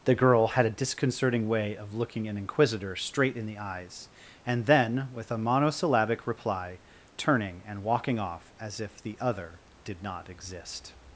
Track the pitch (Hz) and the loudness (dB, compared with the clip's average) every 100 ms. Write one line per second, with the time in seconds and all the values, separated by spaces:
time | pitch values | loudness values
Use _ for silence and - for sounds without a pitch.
0 | - 120 131 120 110 - 113 104 135 - | 4 6 8 8 6 4 2 2 -4 0
1 | 135 - 131 120 110 113 104 104 104 107 | 0 2 2 2 2 0 0 -6 -8 -4
2 | 117 117 107 101 101 - - 107 98 90 | -4 -4 -4 -4 -4 2 2 2 -6 -8
3 | - - 135 120 107 104 101 90 90 - | -6 0 0 -2 -8 -8 -8 -8 -12 -16
4 | - - - - 123 120 113 147 113 123 | -20 -20 -20 -10 -2 0 6 6 6 -2
5 | 139 123 110 113 113 131 147 147 170 120 | -4 -10 -6 -2 2 4 2 2 2 4
6 | 110 117 - 113 113 95 90 92 - - | 2 0 -4 -4 -4 -4 -6 -12 -20 -20
7 | - - - 127 98 87 98 101 101 117 | -20 -4 2 2 0 -8 -12 -6 0 0
8 | - 113 95 85 - - 110 98 104 - | 0 -2 -4 -8 -14 -14 -12 -8 -10 -8
9 | 113 107 127 98 85 85 - - - 90 | -12 -4 -2 -2 -8 -16 -20 -16 -12 -10
10 | 98 90 - 87 90 90 - - - - | -8 -10 -12 -16 -14 -14 -12 -14 -16 -20
11 | - | -20